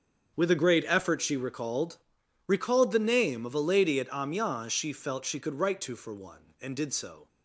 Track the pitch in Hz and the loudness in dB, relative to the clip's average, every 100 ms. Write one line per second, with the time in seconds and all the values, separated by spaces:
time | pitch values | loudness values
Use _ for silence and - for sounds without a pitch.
0 | _ _ _ - 170 165 175 165 135 175 | _ _ _ -2 2 4 6 4 4 0
1 | - 160 - 139 123 - 117 123 170 - | 2 -2 0 -2 -4 -6 -4 -2 -4 -8
2 | _ _ _ _ - 190 - 247 240 220 | _ _ _ _ -2 -2 2 4 4 4
3 | 214 247 190 117 120 143 151 196 180 135 | 2 2 2 -2 -4 -2 2 4 4 2
4 | 123 139 139 180 220 120 113 - 156 131 | 0 -4 -4 -2 -2 -4 -4 -4 -4 -6
5 | 147 131 - 147 160 135 190 196 - 117 | -6 -4 -4 -6 -6 -2 -2 -2 -8 -10
6 | - 104 92 78 78 _ 131 131 147 - | -10 -12 -12 -18 -20 _ -8 -4 -4 -4
7 | 95 78 76 _ | -8 -14 -20 _